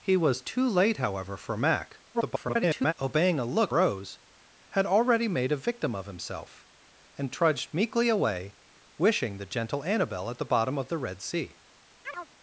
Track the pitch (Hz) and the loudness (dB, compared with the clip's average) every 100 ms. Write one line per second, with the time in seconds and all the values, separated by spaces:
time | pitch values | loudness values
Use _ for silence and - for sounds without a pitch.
0 | - 185 160 123 - 247 262 185 208 214 | 4 4 4 2 -2 0 2 4 2 2
1 | 117 95 92 98 - 107 143 117 78 - | -2 -2 -6 -8 -4 0 2 0 -4 -16
2 | - 233 127 - - 117 175 - 160 - | -6 -2 -2 -2 -2 0 0 0 -2 -2
3 | 135 151 185 160 120 175 226 147 175 98 | -2 2 2 2 0 0 2 2 2 0
4 | 98 - - - - - - 196 190 196 | -10 -16 -20 -20 -20 -20 -4 -2 2 4
5 | 240 226 233 156 127 143 240 233 139 101 | 4 2 2 0 0 0 -2 -2 -4 -4
6 | 98 92 - 90 80 - - - - - | -8 -10 -8 -8 -10 -18 -20 -20 -20 -20
7 | - - 139 - 165 143 - 151 226 233 | -18 -6 -6 2 2 2 -2 -2 0 2
8 | 240 214 123 92 98 - - - - - | 2 2 2 0 -6 -14 -20 -20 -20 2
9 | 180 - 117 98 95 - 113 143 147 220 | 2 2 -2 -4 -4 -4 -2 -4 -2 0
10 | 127 92 101 127 139 120 117 143 127 165 | 0 -2 -6 -6 0 2 2 -2 -4 -4
11 | 113 92 - 170 - - - - _ - | -4 -6 -6 -4 -6 -12 -20 -20 _ -16
12 | - 440 339 - | -12 -12 -14 -18